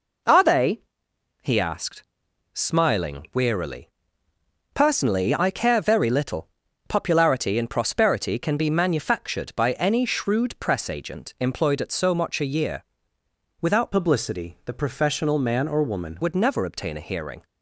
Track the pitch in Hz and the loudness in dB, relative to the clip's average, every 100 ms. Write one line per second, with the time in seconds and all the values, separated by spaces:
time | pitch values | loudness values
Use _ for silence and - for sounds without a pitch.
0 | _ _ - 320 359 147 131 226 _ _ | _ _ 4 6 6 4 2 0 _ _
1 | _ _ _ _ - 110 87 80 - - | _ _ _ _ 0 2 2 -4 -10 -12
2 | _ _ _ _ _ - - 165 165 104 | _ _ _ _ _ -8 -2 2 2 2
3 | 80 71 80 127 123 104 78 64 - _ | -2 -6 -6 -2 0 0 -4 -8 -14 _
4 | _ _ _ _ _ _ _ - 302 285 | _ _ _ _ _ _ _ 0 0 2
5 | 127 92 92 139 185 - 240 240 175 220 | 0 2 0 0 0 0 0 2 2 2
6 | 117 127 143 82 - _ _ _ _ - | 2 0 -2 -8 -10 _ _ _ _ -4
7 | - 165 165 127 101 107 117 - 113 - | 2 4 4 2 0 -2 0 -2 -2 2
8 | 220 120 - 110 - 147 156 160 185 160 | 2 2 -2 -2 -2 0 0 0 0 0
9 | - 220 - - 73 - 117 - 185 233 | 0 -2 -2 -8 -6 0 0 2 0 0
10 | 247 - - 214 240 - - 135 - 78 | 0 -2 0 0 0 -4 -2 -2 -2 -8
11 | 69 73 - - 127 131 151 139 113 - | -8 -12 -12 -2 -2 2 0 0 -2 0
12 | 185 175 170 - 139 147 127 71 _ _ | 0 0 -2 -2 -2 -2 -2 -4 _ _
13 | _ _ _ _ _ _ 165 208 240 196 | _ _ _ _ _ _ 0 0 2 0
14 | 170 131 - 92 85 - - 120 139 - | 2 2 0 -6 -8 -10 -12 -4 -6 0
15 | 147 - 151 147 123 120 151 151 143 98 | -2 0 -2 0 0 0 0 0 0 -2
16 | 82 82 170 175 233 151 90 - 90 76 | -6 -4 -2 0 0 0 -4 -4 -8 -8
17 | - 90 76 64 _ _ | -6 -6 -6 -12 _ _